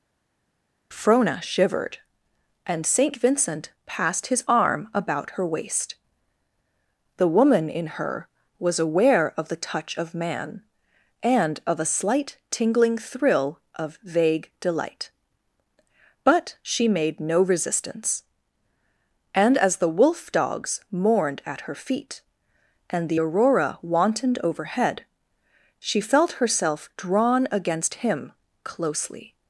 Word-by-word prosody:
Frona 235 Hz, +3 st, +3 dB
shivered, -, -, 0 dB, 0.7 s
and 160 Hz, -4 st, -4 dB
Saint 280 Hz, -, +3 dB
Vincent 255 Hz, +3 st, +1 dB
passed -, -, -2 dB
his 255 Hz, 0 st, +1 dB
arm 235 Hz, -2 st, +3 dB
about 200 Hz, -1 st, -3 dB
her 185 Hz, -2 st, -3 dB
waist. 160 Hz, -1 st, -3 dB, 1.2 s
The 180 Hz, -2 st, +3 dB
woman 195 Hz, -, +5 dB
in 165 Hz, 0 st, -5 dB
her -, -, -6 dB, 0.3 s
was 175 Hz, -1 st, 0 dB
aware 185 Hz, -, +4 dB
of 160 Hz, 0 st, -5 dB
the 165 Hz, 0 st, -6 dB
touch 155 Hz, -1 st, -6 dB
of 165 Hz, +1 st, -6 dB
man, 170 Hz, +5 st, -6 dB, 0.6 s
and 230 Hz, -11 st, +2 dB
of 170 Hz, -2 st, -1 dB
a 160 Hz, -, -2 dB
slight 255 Hz, -, 0 dB
tingling 230 Hz, 0 st, +2 dB
thrill 215 Hz, -, 0 dB, 0.2 s
of 160 Hz, 0 st, -8 dB
vague 165 Hz, -3 st, 0 dB
delight; 175 Hz, -3 st, -4 dB, 1.1 s
but 345 Hz, 0 st, +4 dB
she 235 Hz, -1 st, +1 dB
made 160 Hz, -7 st, 0 dB
no 165 Hz, +3 st, +2 dB
resistance. 190 Hz, +4 st, 0 dB, 1.1 s
And 225 Hz, +8 st, +5 dB
as 195 Hz, -4 st, +3 dB
the 175 Hz, -3 st, +1 dB
wolf 305 Hz, -, +3 dB
dogs -, -, -1 dB
mourned 190 Hz, -7 st, +1 dB
at 145 Hz, +1 st, -9 dB
her 155 Hz, -, -6 dB
feet 265 Hz, -, -7 dB, 0.7 s
and 170 Hz, -2 st, -3 dB
the 160 Hz, 0 st, +1 dB
aurora 200 Hz, +12 st, +2 dB
wantoned 215 Hz, +10 st, +1 dB
overhead, 165 Hz, +8 st, -2 dB, 0.8 s
she 215 Hz, -, 0 dB
felt 285 Hz, +11 st, +3 dB
herself 185 Hz, -, 0 dB
drawn 235 Hz, +8 st, +2 dB
against 175 Hz, -5 st, -1 dB
him 230 Hz, -4 st, -3 dB, 0.3 s
closely. -, -, -6 dB
190 Hz, 115 wpm, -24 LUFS, 165-240 Hz, 1.2 s, woman